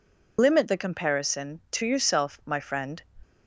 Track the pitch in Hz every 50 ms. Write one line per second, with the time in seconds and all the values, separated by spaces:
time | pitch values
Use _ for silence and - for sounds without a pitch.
0 | _ _ _ _ _ _ _ - 233 277 320 320 240 - 196 180 - 190 170 -
1 | 180 151 143 139 143 - - 143 139 143 151 165 _ _ - - 226 226 262 277
2 | - - - 151 143 143 - - - 156 147 143 - - 139 139 135 135 156 170
3 | - _ _ - - _ _ _ _